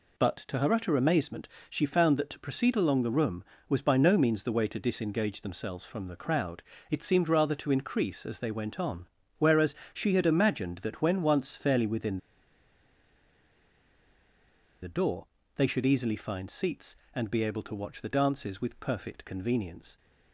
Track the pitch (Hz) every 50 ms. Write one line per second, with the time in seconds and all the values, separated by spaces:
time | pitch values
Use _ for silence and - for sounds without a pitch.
0 | _ _ _ _ 127 - - - - - - 127 135 156 220 226 - - 156 127
1 | 127 151 180 165 131 - 117 113 - - - - - _ - - 151 143 - 175
2 | 170 160 143 127 - - - - - - - - 240 247 240 226 180 151 139 131
3 | 120 117 117 151 156 110 87 90 - _ - _ _ _ 143 135 - 151 131 131
4 | 139 170 208 190 139 117 110 101 - 127 107 113 110 104 - 107 101 123 110 -
5 | 113 104 101 113 107 107 101 - - 104 - - - 101 90 87 - - - 110
6 | 95 90 87 - - - 160 143 98 85 85 - _ - - - - _ 156 147
7 | - - 190 180 175 151 160 156 156 147 151 - - 147 139 135 135 - - 233
8 | 156 98 85 - - - 113 - - 113 104 110 107 107 - - 180 147 92 87
9 | 87 _ _ _ _ _ _ _ 156 156 156 156 156 151 - - - - _ -
10 | - 208 185 185 170 170 156 170 208 220 143 - 101 87 87 90 - 107 - -
11 | 147 160 185 190 165 151 151 143 127 - - - - 143 135 120 113 107 113 110
12 | - 107 95 92 _ _ _ _ _ _ _ _ _ _ _ _ _ _ _ _
13 | _ _ _ _ _ _ _ _ _ _ _ _ _ _ _ _ _ _ _ _
14 | _ _ _ _ _ _ _ _ _ _ _ _ _ _ _ _ 92 87 - 175
15 | 190 143 87 90 - _ _ _ _ _ _ - 139 135 - 131 120 135 139 123
16 | 123 117 110 107 - - 101 92 95 95 - - - 180 143 _ - - - _
17 | _ _ _ 131 117 98 117 113 110 110 101 110 - - 110 101 104 - - -
18 | - 107 - 139 139 139 139 - - 104 95 - 127 117 - - - - 123 98
19 | - - - - - - 95 92 92 117 123 120 98 85 85 - - - - _
20 | _ _ _ _ _ _